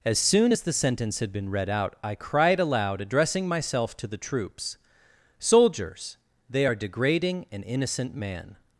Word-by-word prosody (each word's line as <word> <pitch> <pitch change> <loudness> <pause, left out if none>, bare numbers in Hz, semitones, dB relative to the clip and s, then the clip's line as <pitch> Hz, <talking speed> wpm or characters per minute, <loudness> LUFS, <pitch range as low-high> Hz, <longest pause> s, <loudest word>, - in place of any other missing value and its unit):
As 115 -2 +1
soon 220 - +6
as 225 - +3
the 170 - -3
sentence 120 -8 0
had 110 -4 -4
been 100 -1 -6
read 100 -1 -3
out, 100 -2 -2
I 105 0 -5
cried 160 - +3
aloud, 105 - 0
addressing 155 - +1
myself 140 -8 -2
to - - -8
the - - -9
troops:" - - -6 0.6
Soldiers, 230 -6 +3 0.3
they 135 +2 +1
are 125 -4 +2
degrading 150 - -1
an 100 0 -10
innocent 130 +1 -3
man. 95 -5 -9
125 Hz, 165 wpm, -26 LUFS, 105-170 Hz, 0.6 s, soon